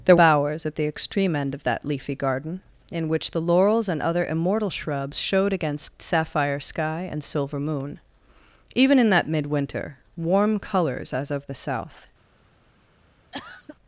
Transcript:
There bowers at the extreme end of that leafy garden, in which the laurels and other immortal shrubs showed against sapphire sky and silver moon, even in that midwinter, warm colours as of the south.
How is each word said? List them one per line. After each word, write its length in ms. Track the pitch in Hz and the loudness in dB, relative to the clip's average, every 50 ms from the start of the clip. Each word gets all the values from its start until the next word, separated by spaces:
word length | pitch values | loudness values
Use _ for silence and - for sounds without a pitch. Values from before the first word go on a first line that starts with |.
| - | 8
There 100 | - 180 | 6 8
bowers 500 | 170 170 165 156 147 143 147 151 165 - | 8 8 6 6 4 2 0 -2 -2 -4
at 120 | 156 - | -4 -2
the 100 | - 151 | -2 -2
extreme 480 | 151 151 - - - - 202 196 185 160 | -2 -2 -4 -6 -2 0 0 0 2 0
end 180 | 147 139 139 | 0 -2 -4
of 120 | 135 135 - | -6 -2 -2
that 200 | 127 113 - - | -2 -2 -2 -2
leafy 300 | 139 147 135 - - 139 | -4 -6 -4 -4 -8 -6
garden, 460 | 131 143 135 131 135 147 160 175 190 _ - _ _ _ - | -2 -2 -2 -2 -2 -4 -8 -10 -10 _ -18 _ _ _ -10
in 160 | - 170 165 156 | -6 -6 -2 -2
which 240 | 160 160 - - | -2 -2 -2 -2
the 80 | - 170 | -4 -2
laurels 480 | 165 170 170 180 190 208 220 233 214 202 | 2 4 4 6 6 4 4 2 0 0
and 120 | 165 151 | -2 -2
other 240 | - 160 165 175 175 | -2 0 0 0 -2
immortal 460 | - 160 165 165 175 202 220 220 190 | 0 0 0 0 0 0 0 -2 -4
shrubs 480 | - - - 165 147 139 139 139 - - | -4 -6 -6 -4 -4 -4 -4 -6 -6 -4
showed 340 | - - 196 190 196 202 | -2 0 2 2 2 2
against 480 | 196 180 - 151 143 147 - - _ - | 0 -2 -2 -4 -4 -4 -6 -10 _ -10
sapphire 600 | - - - 160 160 - - 156 143 143 139 147 | -4 0 0 0 0 0 0 -2 0 0 -2 -2
sky 480 | - - - - 156 156 156 165 185 185 | -4 -4 -2 -2 -4 -4 -4 -6 -6 -6
and 120 | - 151 | -6 -6
silver 360 | 147 - - 156 143 139 - 139 | -6 -4 -2 -2 -2 -2 -4 -4
moon, 400 | 143 151 156 139 135 143 - - _ _ _ _ _ _ _ - - _ _ _ _ _ - | -4 -2 -4 -4 -6 -8 -12 -14 _ _ _ _ _ _ _ -20 -20 _ _ _ _ _ 2
even 220 | - 262 262 285 262 | 4 6 6 6 6
in 100 | 240 214 | 6 6
that 180 | 196 170 - - | 4 4 2 2
midwinter, 680 | 160 156 147 143 147 143 139 - - 117 - - 139 _ _ _ _ | -2 -2 0 0 0 -2 -2 -2 -4 -6 -6 -6 -12 _ _ _ _
warm 420 | 170 165 165 185 196 208 214 214 202 | -4 0 2 2 4 4 2 0 -2
colours 540 | - - - 185 170 143 123 - - - | -2 -2 0 0 0 0 -2 -4 -6 -4
as 200 | - 131 143 - | -4 -4 -4 -4
of 140 | 151 139 - | -6 -6 -6
the 80 | - 139 | -8 -8
south. 540 | - - 151 131 113 - 151 - - - _ _ _ _ _ _ _ _ _ _ _ _ _ _ _ _ _ _ _ _ _ _ _ _ _ - 262 - - - - - - - _ _ | -6 -4 -4 -4 -4 -6 -8 -14 -20 -20 _ _ _ _ _ _ _ _ _ _ _ _ _ _ _ _ _ _ _ _ _ _ _ _ _ -14 -14 -14 -14 -18 -18 -20 -20 -20 _ _